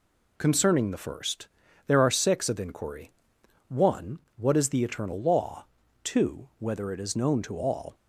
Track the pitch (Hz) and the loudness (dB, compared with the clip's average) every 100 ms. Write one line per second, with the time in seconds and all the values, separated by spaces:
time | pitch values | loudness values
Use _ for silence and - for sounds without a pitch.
0 | _ _ _ _ 151 143 196 160 107 90 | _ _ _ _ 2 4 4 4 2 -4
1 | - 71 - - - _ _ _ - 143 | -8 -8 -8 -8 -14 _ _ _ 2 4
2 | 131 - - 185 - 107 90 - 76 71 | 6 4 2 2 -2 -4 -6 -8 -10 -10
3 | - _ _ _ _ _ _ 127 190 - | -16 _ _ _ _ _ _ 2 2 2
4 | 85 156 _ - 117 151 139 131 117 - | -10 -12 _ -2 2 2 2 0 0 -2
5 | 101 92 139 165 73 - - _ _ _ | -6 -2 0 0 0 -12 -18 _ _ _
6 | - 247 196 - 127 _ 110 107 98 92 | -4 0 0 -2 -18 _ -6 -4 -6 -6
7 | 101 110 131 135 95 104 135 - - _ | -4 -2 0 0 -2 -4 -2 -4 -8 _